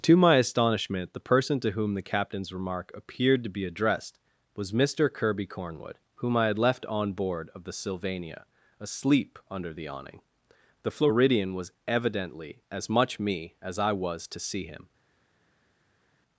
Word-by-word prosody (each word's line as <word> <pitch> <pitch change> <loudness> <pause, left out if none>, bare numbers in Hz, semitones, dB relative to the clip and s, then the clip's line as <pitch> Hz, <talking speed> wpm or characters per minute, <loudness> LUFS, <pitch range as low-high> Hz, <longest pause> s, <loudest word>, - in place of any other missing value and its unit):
To 165 +1 +10
my 170 -5 +9
astonishment, 115 -7 +2
the - - -8
person 135 +2 +3
to 115 -2 0
whom 105 0 -1
the 100 - -3
Captain's 100 -2 -3
remark 90 0 -6
appeared 125 +4 +2
to 110 - -6
be 95 +1 -4
addressed 85 -2 -1 0.4
was 100 -1 -6
Mister 140 +4 +4
Kirby 105 -5 -1
Cornwood, 85 -3 -11 0.2
whom 120 0 -1
I 115 -1 +5
had 105 -1 0
left 125 +3 +2
on 105 -2 -1
board 90 -4 -4
of 95 -3 -16
the 95 - -9
Sylvania, 95 -3 -6 0.3
asleep 140 +1 +1
under 90 -4 -7
the - - -9
awning. - - -12 0.6
The - - -2
Floridian 125 -8 +4
was 90 -1 -7 0.2
evidently 100 -10 -2
as - - -6
much 125 +2 +3
me 95 -5 -3
as 95 0 -8
I 105 +1 +2
was 90 -4 -4
to - - -9
see - - -4
him. - - -16
105 Hz, 160 wpm, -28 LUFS, 95-120 Hz, 0.6 s, To